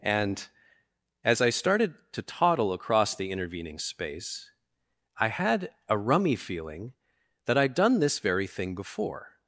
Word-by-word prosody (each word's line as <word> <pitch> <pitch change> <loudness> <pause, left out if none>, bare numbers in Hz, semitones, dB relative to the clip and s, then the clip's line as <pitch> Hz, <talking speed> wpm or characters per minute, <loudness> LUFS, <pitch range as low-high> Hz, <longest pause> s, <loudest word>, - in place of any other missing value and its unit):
And, 105 -2 0 0.8
as 115 +1 +4
I 120 -1 +5
started 195 - +2 0.2
to - - -6
toddle 170 - +2
across 110 +3 +2
the 95 0 -5
intervening 90 -4 -7
space, - - -7 0.7
I - - +4
had - - 0 0.2
a - - +3
rummy 130 - +3
feeling 90 +4 -9 0.5
that 120 - +2
I'd 135 -2 +4
done 220 +7 +5
this 145 0 +2
very 95 +2 0
thing 90 0 -6
before. 100 - -7
105 Hz, 140 wpm, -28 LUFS, 95-140 Hz, 0.8 s, I